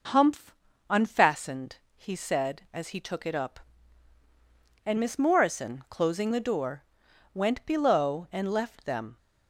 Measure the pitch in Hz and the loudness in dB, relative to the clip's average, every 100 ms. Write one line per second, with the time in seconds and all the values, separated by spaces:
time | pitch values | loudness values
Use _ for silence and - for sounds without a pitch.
0 | - 269 285 294 - _ _ _ _ 208 | 2 6 6 2 -18 _ _ _ _ 0
1 | 220 - 170 147 - 131 127 - _ _ | 0 6 4 4 -8 -10 -12 -16 _ _
2 | - 185 - 151 135 143 _ 160 165 190 | -10 -8 -2 -2 -2 -6 _ -12 -10 -10
3 | - 165 165 160 127 - - _ _ - | -8 -8 -6 -4 -6 -10 -20 _ _ -20
4 | _ _ _ _ _ _ _ _ 208 214 | _ _ _ _ _ _ _ _ -4 -2
5 | 240 - 294 359 185 - 117 131 - - | -2 0 2 4 2 -2 -10 -10 -14 0
6 | 165 170 214 240 240 185 127 143 _ _ | 0 2 -2 -2 -2 -2 -4 -8 _ _
7 | _ _ _ 190 202 247 - 311 285 175 | _ _ _ -2 -2 -2 -2 0 4 4
8 | 143 147 175 190 190 214 233 - - 120 | 2 -4 -8 -6 -2 -2 -4 -10 -6 -6
9 | 110 123 _ _ | -6 -16 _ _